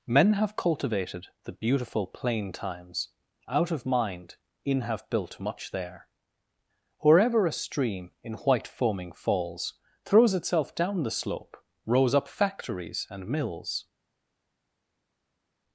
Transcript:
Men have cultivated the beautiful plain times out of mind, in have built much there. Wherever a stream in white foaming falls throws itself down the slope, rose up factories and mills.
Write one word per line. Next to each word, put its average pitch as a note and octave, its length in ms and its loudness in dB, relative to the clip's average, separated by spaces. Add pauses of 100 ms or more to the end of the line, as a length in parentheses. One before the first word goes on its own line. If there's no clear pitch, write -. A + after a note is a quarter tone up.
Men D#3 260 6
have G3+ 220 -2
cultivated G#2+ 720 -2 (160)
the - 80 -8
beautiful A2+ 560 0
plain A2 440 -4
times F2+ 580 -8 (380)
out D3+ 240 0
of D3 140 -4
mind, G#2 500 -2 (280)
in C3+ 180 2
have A2 280 -4
built G2 300 -2
much - 320 -6
there. F2+ 360 -8 (920)
Wherever G3+ 460 6
a D3+ 60 0
stream G2+ 600 -4 (120)
in A2+ 100 -6
white A#2+ 340 2
foaming G2 440 -2
falls F2 600 -4 (320)
throws G#3+ 280 6
itself E3+ 400 -2
down F#3 280 -2
the A#2 80 0
slope, - 460 -6 (300)
rose B2 280 4
up C#3 140 2
factories F#2 840 -4
and G2 180 -10
mills. A2+ 580 -4 (1900)